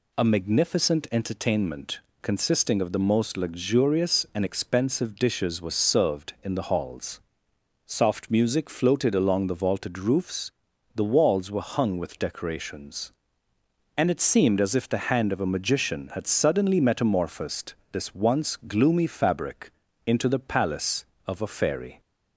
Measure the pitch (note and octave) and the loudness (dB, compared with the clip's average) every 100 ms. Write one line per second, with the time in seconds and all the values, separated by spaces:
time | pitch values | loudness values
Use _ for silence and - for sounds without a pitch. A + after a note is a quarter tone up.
0 | _ - A#2 G#2+ F#2+ A2+ E3 F3 - D#3+ | _ 0 2 2 2 2 2 0 0 0
1 | - A#2 A2 A2+ B2 G#2+ F#2 D2 C2+ - | 0 -4 -2 -2 0 0 0 -4 -10 -14
2 | _ _ - G2+ - E3+ - G2+ F2+ F#2+ | _ _ -4 -2 0 0 0 0 0 0
3 | G2 G#2+ G#2+ F#2+ F2+ E2+ F#2 A#2 C#3 D#3 | 2 2 0 -4 -4 -6 2 2 4 2
4 | E3+ - - G#3 F#3+ - - B2 C3 - | 0 -2 -2 -2 -2 -4 0 0 2 -2
5 | A#2 G2+ B2 - F2+ E2+ E2 - - A#2+ | -4 0 -2 0 -4 -4 -6 -2 2 2
6 | F2 D2 - - G2 F#2 - F2+ C2 B1+ | 2 -2 -10 -10 -4 -4 0 -2 -2 -10
7 | - - _ _ _ _ _ _ _ - | -12 -14 _ _ _ _ _ _ _ 0
8 | A2+ - - A2+ A#2 C#3+ D3+ - C#3 C#3 | 0 0 -2 0 2 0 -4 0 2 2
9 | B2+ G2 F#2+ F#2+ F#2+ F2 F#2 G2 F#2+ F2+ | 0 0 2 0 -2 -2 -2 -2 -6 -6
10 | G2 D3+ - - - _ _ _ _ - | 0 0 -2 -10 -10 _ _ _ _ -4
11 | G#2 C3+ D3+ F#2+ F#2 G2+ - - A#2 F2+ | 0 2 4 0 -2 -6 -4 -2 -2 -2
12 | E2+ - F2+ - E2+ D#2+ - D2 C#2+ - | -6 -6 -6 -4 -6 -6 -8 -12 -14 -14
13 | - _ _ _ _ _ _ _ _ - | -14 _ _ _ _ _ _ _ _ 0
14 | E3+ E3+ - A#3+ C#3 G2 G2+ B2+ - G#2 | 0 2 4 6 6 6 4 2 0 -4
15 | - B2 G#2+ F#2+ F#2 F#2 F#2+ C3+ - D2+ | 0 0 2 0 0 -2 0 0 0 -6
16 | C2+ - - - D3+ F3+ G3 F#3 B2+ A2+ | -6 -6 -2 2 2 2 2 4 2 4
17 | A2+ F#2+ E2+ - D#2 - - - _ F#2+ | 2 2 0 -4 -8 -8 -12 -18 _ -8
18 | - F#2 A2 C#3 D#3 - D2+ G2+ C#3+ E3+ | -8 0 2 2 -2 -8 -4 4 4 4
19 | E3 - G2 D2+ C#2+ - - _ _ _ | 0 2 2 2 -6 -10 -20 _ _ _
20 | - A#2 B2+ C3 - C3 F#2 D2 - - | 0 2 2 0 0 0 0 -2 -4 -6
21 | - _ - F#2 G#2 - E2+ C2+ B1 - | -10 _ -8 -6 -6 0 -2 -2 -10 -18
22 | _ _ _ | _ _ _